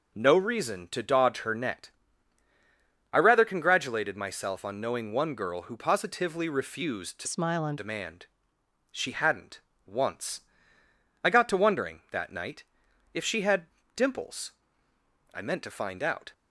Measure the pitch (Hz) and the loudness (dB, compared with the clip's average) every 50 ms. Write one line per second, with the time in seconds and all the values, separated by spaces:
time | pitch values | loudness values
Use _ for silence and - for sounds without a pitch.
0 | _ _ _ 104 113 135 151 190 185 220 240 220 160 117 101 90 87 - - 123 | _ _ _ 2 6 6 6 6 6 2 -2 -2 -2 -4 -6 -8 -8 -8 -8 -8
1 | 107 - 139 131 131 123 120 - - 113 110 113 127 120 - - - - _ _ | 0 2 4 6 6 4 2 0 -4 -4 -2 -2 -2 -4 -6 -6 -14 -20 _ _
2 | _ _ _ _ _ _ _ _ _ _ _ _ _ _ _ _ _ _ _ _ | _ _ _ _ _ _ _ _ _ _ _ _ _ _ _ _ _ _ _ _
3 | _ _ - 147 165 214 240 226 226 - 190 180 147 180 185 185 139 135 113 110 | _ _ 2 6 8 8 8 8 6 4 2 0 4 4 4 4 2 0 -2 -2
4 | 104 101 92 101 98 95 - - - 98 95 - - 101 101 101 107 117 120 120 | -2 -2 -4 -6 -8 -6 -6 -6 -4 -4 -4 -4 -6 -8 -8 -6 -4 -4 -4 -4
5 | 113 104 104 131 156 165 135 104 101 90 87 90 - - 120 - - 156 190 196 | -4 -2 -2 -2 -2 -2 -2 -4 -4 -4 -4 -6 -8 -10 -14 -4 0 0 2 2
6 | - 185 - - 180 175 156 170 165 165 143 135 123 - - 135 170 156 117 98 | 0 -8 -4 -4 -4 -4 -4 -4 -4 -2 -2 -2 -4 -4 -8 -6 -4 -4 -4 -6
7 | 87 - - - - - - - 170 165 170 170 156 151 147 - 98 104 110 107 | -8 -12 -12 -10 -8 -6 -4 -2 -2 -2 0 -2 -2 -2 -4 -6 -6 -6 -6 -6
8 | 92 82 82 - - _ _ _ _ _ _ _ _ _ _ _ _ _ - - | -6 -8 -12 -16 -20 _ _ _ _ _ _ _ _ _ _ _ _ _ -8 -6
9 | - 135 120 - 151 160 139 92 - - - - _ _ _ _ _ - 98 117 | -6 -6 -4 0 0 0 0 0 -8 -18 -20 -20 _ _ _ _ _ -8 0 0
10 | 139 107 80 _ - - - - _ _ _ _ _ _ _ _ _ _ _ _ | 0 0 0 _ -10 -10 -10 -10 _ _ _ _ _ _ _ _ _ _ _ _
11 | _ _ _ _ - 175 202 240 233 240 208 180 196 220 196 131 95 82 80 80 | _ _ _ _ 0 4 4 4 4 4 2 4 4 4 4 2 -4 -6 -8 -14
12 | _ _ - 95 90 - 95 87 87 117 - - - _ _ _ _ _ _ _ | _ _ -6 -6 -6 -6 -8 -8 -8 -8 -10 -14 -20 _ _ _ _ _ _ _
13 | _ _ _ 165 - - - 220 185 208 196 185 165 _ _ _ _ _ _ - | _ _ _ -4 -4 -2 -2 0 2 2 2 2 0 _ _ _ _ _ _ 0
14 | 247 277 254 - - - - - - - _ _ _ _ _ _ _ _ _ _ | 0 0 0 -6 -10 -10 -10 -12 -12 -12 _ _ _ _ _ _ _ _ _ _
15 | _ _ _ _ _ _ - 90 95 120 180 - - 107 - - 113 98 92 92 | _ _ _ _ _ _ -14 -10 -6 -4 -6 -6 -6 -12 -6 -6 -6 -6 -4 -4
16 | 139 165 127 - - - _ _ _ _ | -4 -4 -4 -6 -10 -18 _ _ _ _